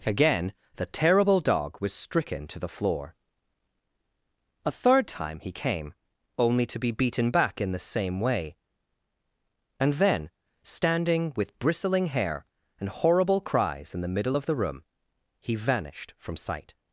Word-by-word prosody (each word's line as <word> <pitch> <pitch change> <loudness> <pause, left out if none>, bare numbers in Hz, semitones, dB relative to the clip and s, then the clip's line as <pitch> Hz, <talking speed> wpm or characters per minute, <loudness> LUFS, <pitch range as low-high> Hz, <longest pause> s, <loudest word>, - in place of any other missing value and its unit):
Again 105 - +3 0.2
the - - -3
terrible 190 +3 +5
dog 75 - 0
was 100 -1 -2
stricken 150 - -2
to - - -9
the - - -6
floor. 70 - -3 1.5
A - - +1
third 260 +1 +5
time 80 0 -7
he 95 - -9
came, 90 - -4 0.4
only 120 0 +3
to - - -5
be 120 -2 0
beaten 120 0 +1
back 120 - +2
in 100 -2 -1
the 90 - -4
same 95 -3 +1
way. 105 -10 -1 1.2
And 140 +2 +3
then, 140 - +2 0.3
standing 165 -1 +1
with 105 -3 -4
bristling 185 +6 +2
hair 100 - -2 0.3
and 100 - -5
horrible 185 - +3
cries 70 - -1
in 90 - -5
the 90 +1 -4
middle 125 +8 0
of 145 -1 -1
the 160 - 0
room, 80 - -3 0.6
he 115 - -3
vanished 110 - -3
from - - -10
sight. - - -5
120 Hz, 150 wpm, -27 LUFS, -, 1.5 s, terrible